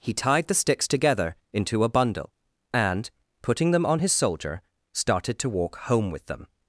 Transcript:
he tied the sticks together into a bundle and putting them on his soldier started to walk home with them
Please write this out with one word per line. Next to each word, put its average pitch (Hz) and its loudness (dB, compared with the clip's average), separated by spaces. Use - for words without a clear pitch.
he 117 -4
tied 143 2
the 202 -2
sticks - 2
together 127 2
into 107 0
a 113 2
bundle 117 0
and 104 0
putting 160 0
them 170 2
on 160 0
his 180 0
soldier 82 -2
started - -2
to 135 -2
walk 87 -2
home 110 0
with 76 -10
them - -10